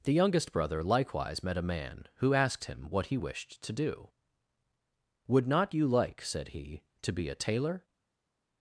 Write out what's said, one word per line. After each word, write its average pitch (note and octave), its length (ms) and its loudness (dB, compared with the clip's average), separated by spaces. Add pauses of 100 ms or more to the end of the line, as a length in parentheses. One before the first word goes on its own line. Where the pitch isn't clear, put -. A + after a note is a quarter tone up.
The C#3 100 2
youngest F3 380 4
brother D#2+ 320 0
likewise F2+ 600 0
met F2+ 140 -2
a F2 40 0
man E2 540 -4
who C3+ 180 2
asked C3+ 320 0
him D#2 240 -10
what F#2 180 0
he C3+ 100 -2
wished - 460 -6
to - 100 -8
do. C3+ 380 -4 (1160)
'Would B2 180 6
not E3 280 2
you D#3 120 4
like,' A#2+ 360 2
said - 280 -6
he, D2 340 -10 (180)
'to G#2+ 100 -2
be E2+ 160 -2
a C#2 80 -6
tailor? D3 500 -2 (760)